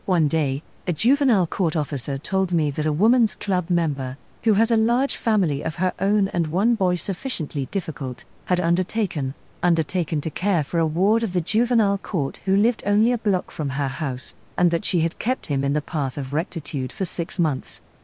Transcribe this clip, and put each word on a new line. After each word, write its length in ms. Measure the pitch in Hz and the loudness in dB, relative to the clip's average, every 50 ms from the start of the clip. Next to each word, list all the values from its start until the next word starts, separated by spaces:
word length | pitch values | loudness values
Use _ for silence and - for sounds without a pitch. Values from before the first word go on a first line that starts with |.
| _ | _
One 220 | - 185 170 156 | 2 2 2 4
day 360 | 143 156 160 151 135 135 143 _ - - - - | 2 2 0 0 0 -2 -4 _ -14 -20 -8 -6
a 60 | - 160 | -6 -4
Juvenile 520 | - - 240 277 - 285 269 226 196 175 | 0 2 2 2 4 4 2 4 2 2
Court 300 | - - - 185 160 151 | 0 0 0 0 0 0
officer 420 | 160 147 - 147 131 - - 139 | 0 -2 -2 -4 -4 -2 -4 -4
told 340 | 139 - - 190 190 190 180 | -6 -4 -2 0 0 0 2
me 200 | 180 165 156 147 | 0 0 0 0
that 160 | 143 151 151 | -2 0 -2
a 60 | 156 147 | 0 0
woman's 420 | 151 202 226 247 254 233 214 - | 2 4 4 4 4 2 2 0
club 340 | - - 202 190 180 170 170 | -4 -2 -2 -2 -2 0 0
member, 480 | 175 170 165 156 139 131 131 127 131 - - - - - - | 0 2 2 0 -2 -2 -4 -6 -8 -10 -16 -20 -20 -2 0
who 120 | 226 208 | 2 2
has 160 | 196 226 226 | 4 2 2
a 60 | 233 | 2
large 380 | 220 220 226 240 247 269 277 - | 2 2 2 2 0 0 -2 -4
family 460 | - - 233 214 208 185 156 143 139 | -4 0 0 2 2 2 2 0 -2
of 140 | - - - | -4 -6 -4
her 180 | - 185 185 - - | -2 -2 -2 -2 -2
own 280 | 190 196 208 214 196 190 | -2 0 2 2 0 0
and 180 | - 175 165 | 0 -2 -2
one 260 | 156 156 180 214 240 240 | 0 0 0 2 2 2
boy 220 | - 196 180 180 | 2 2 0 0
sufficiently 720 | 175 - - 180 - - 269 - - 156 - - 143 131 | 0 -2 -4 -4 -4 -6 -6 -4 -4 -6 -4 -4 -4 -4
difficult, 580 | - - 190 - - 147 - 135 127 127 - - - - - - | -2 -4 -4 -4 -4 -8 -6 -6 -6 -6 -10 -14 -20 -20 -20 -2
had 160 | - 180 175 | -2 0 0
undertaken 760 | 170 170 175 175 180 - - 226 214 185 - 151 135 131 - - - - - - | 2 2 2 2 0 -2 -2 -2 -2 -2 -2 -4 -4 -4 -6 -8 -18 -20 -8 -2
undertaken 600 | - 175 170 160 156 - - 185 165 - 165 151 | 2 2 2 2 0 0 -2 -4 -2 0 -2 -2
to 80 | - 156 | -2 -4
care 340 | - - 180 208 196 160 143 | -6 -2 -2 0 0 0 0
for 160 | - - 165 | 0 0 0
a 60 | 165 | 0
ward 360 | 156 156 170 190 202 220 233 | 0 0 2 2 2 2 2
of 120 | 233 190 170 | 0 0 -2
the 80 | 180 | -2
Juvenile 560 | 165 - - 220 247 233 254 226 214 196 202 | -2 0 0 0 2 4 2 2 2 2 0
Court 420 | 196 - - - 170 139 139 - - - | -2 -4 -4 -2 -2 -2 -2 -4 -6 -2
who 100 | 190 190 | 0 2
lived 260 | 196 208 233 233 - - | 4 4 2 0 0 -2
only 260 | 202 202 208 220 240 | 0 2 4 4 2
a 60 | 247 | 0
block 320 | 226 - 214 190 180 - - | 0 0 0 0 0 -2 -6
from 200 | - - 151 139 | -6 -4 -2 -2
her 200 | 131 139 143 131 | 0 0 -2 -2
house, 440 | 131 135 165 135 127 127 - - - - - - - | -2 -2 -4 -2 -2 -2 -4 -6 -6 -10 -20 -10 0
and 140 | - 180 170 | 2 2 2
that 160 | 165 165 - | 2 2 -2
she 140 | - - 170 | 0 0 2
had 180 | 160 165 - | 0 0 -2
kept 300 | _ - 233 262 - - | _ -2 -2 -2 -2 -2
him 180 | - 143 135 139 | -2 -2 0 0
in 80 | 139 143 | 0 0
the 80 | 151 | -2
path 340 | - - - 156 139 131 - | -2 -2 -4 -2 -2 -2 -4
of 160 | 151 135 131 | -6 -6 -2
rectitude 600 | 139 151 175 _ - 160 - - - 139 127 127 - | -2 -2 -2 _ -8 -8 -6 -4 -4 -4 -4 -4 -4
for 100 | - 190 | -4 -2
six 340 | - - - 165 - - | -2 0 -2 -4 -4 0
months. 440 | - 170 156 135 - - - - - _ _ _ _ | 0 0 0 0 -4 -6 -12 -14 -14 _ _ _ _